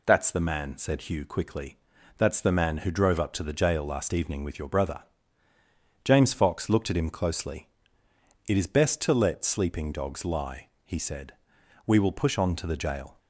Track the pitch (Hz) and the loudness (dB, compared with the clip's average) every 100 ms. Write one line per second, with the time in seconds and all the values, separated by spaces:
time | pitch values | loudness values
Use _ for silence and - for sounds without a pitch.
0 | - 98 - 92 82 76 71 67 - 76 | 6 4 4 -2 0 -2 -6 -8 -6 -6
1 | - 80 71 - 82 - 69 - _ _ | -4 -8 -4 -6 -4 -8 -12 -16 _ _
2 | - - 107 - 101 90 82 78 95 85 | -20 0 0 2 2 2 2 0 -4 2
3 | 98 82 76 - 76 73 87 82 73 71 | 2 2 -2 -4 -8 0 0 0 -2 -6
4 | - 90 78 71 73 - 71 95 95 - | -2 -2 -2 -6 -6 -8 -2 0 0 -4
5 | - _ _ _ _ _ _ _ _ _ | -16 _ _ _ _ _ _ _ _ _
6 | - 135 131 - 95 82 - 110 - 85 | 4 6 6 4 2 2 0 2 2 -2
7 | 80 - 87 82 - 73 - _ _ _ | -2 -2 -2 -2 -8 -12 -16 _ _ _
8 | _ _ _ _ - 98 87 139 147 - | _ _ _ _ 0 0 2 2 2 0
9 | - 127 98 - - - 90 - 76 73 | 0 2 2 0 -6 -2 -2 -2 -6 -6
10 | 71 69 87 80 67 65 - _ _ 85 | -8 -6 -4 -4 -4 -10 -18 _ _ -8
11 | - 73 67 _ _ _ _ _ - 107 | -6 -10 -12 _ _ _ _ _ 2 4
12 | 98 - 143 - 92 85 85 78 78 69 | 4 0 -2 2 0 0 -4 -4 -4 -6
13 | 65 - | -10 -18